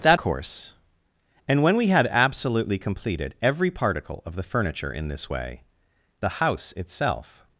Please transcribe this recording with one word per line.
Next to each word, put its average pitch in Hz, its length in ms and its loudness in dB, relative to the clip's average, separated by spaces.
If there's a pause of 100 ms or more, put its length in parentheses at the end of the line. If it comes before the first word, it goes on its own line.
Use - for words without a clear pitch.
"That 160 180 6
course; - 580 -4 (720)
and 143 140 4
when 175 140 6
we 233 120 4
had 160 200 4
absolutely 117 720 2
completed 85 640 -4
every 160 280 2
particle 104 560 -4
of 85 100 -10
the 95 60 -6
furniture 85 500 -2
in 76 180 -4
this - 200 -8
way, 62 360 -6 (580)
the - 180 -4
house 151 380 -2
itself. 90 680 -6 (160)